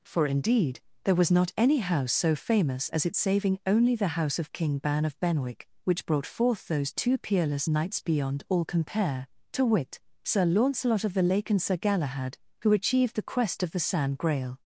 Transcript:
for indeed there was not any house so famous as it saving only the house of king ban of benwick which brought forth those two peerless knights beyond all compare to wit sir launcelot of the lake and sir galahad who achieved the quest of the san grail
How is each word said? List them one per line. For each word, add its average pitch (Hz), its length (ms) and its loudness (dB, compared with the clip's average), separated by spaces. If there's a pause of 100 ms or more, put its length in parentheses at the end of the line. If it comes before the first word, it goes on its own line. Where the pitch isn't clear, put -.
for 156 240 0
indeed 143 520 0 (240)
there 185 120 2
was 175 160 4
not 180 260 4
any 262 200 4
house 175 360 -2
so 160 220 2
famous 147 540 -2
as 160 160 -2
it 170 120 -2
saving 190 500 0
only 233 300 2
the 170 240 -2
house 151 180 -2
of 160 160 -6
king 147 260 -2
ban 151 260 0
of 151 160 -4
benwick 143 460 -2 (180)
which 175 200 0
brought 147 220 0
forth 240 400 -2
those 143 240 -2
two 254 260 0
peerless 156 520 0
knights 156 340 -2
beyond 143 500 -2
all 175 160 0
compare 160 600 -2 (260)
to 262 120 0
wit 214 360 0 (220)
sir 190 220 0
launcelot 226 600 2
of 185 100 -2
the 190 80 2
lake 190 260 0
and 202 140 2
sir 180 160 -2
galahad 139 580 -2 (240)
who 208 120 4
achieved 247 440 0
the - 80 -2
quest - 400 -2
of 170 80 -4
the 180 80 -4
san 139 360 0
grail 135 440 -2 (200)